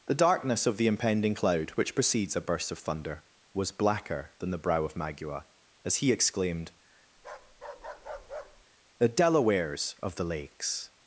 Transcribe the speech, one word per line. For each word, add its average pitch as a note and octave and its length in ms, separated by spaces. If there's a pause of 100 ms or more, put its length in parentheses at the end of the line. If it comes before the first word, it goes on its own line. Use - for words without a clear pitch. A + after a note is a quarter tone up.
The C#3 80
darkness C#3+ 500
of A2+ 120
the A2+ 100
impending G#2+ 480
cloud E2+ 380
which - 240
precedes A2 420
a F2 40
burst E2+ 300
of F2 80
thunder D#2 460 (280)
was F#2+ 180
blacker G2 680
than F2+ 120
the F2 80
brow D#2+ 260
of D#2 120
Magua D2+ 500 (400)
as - 120
he C3+ 160
exclaimed: F2 600 (2250)
"The A#2+ 80
Delawares A2+ 960
of G2+ 140
the F#2 80
Lakes!" - 680 (140)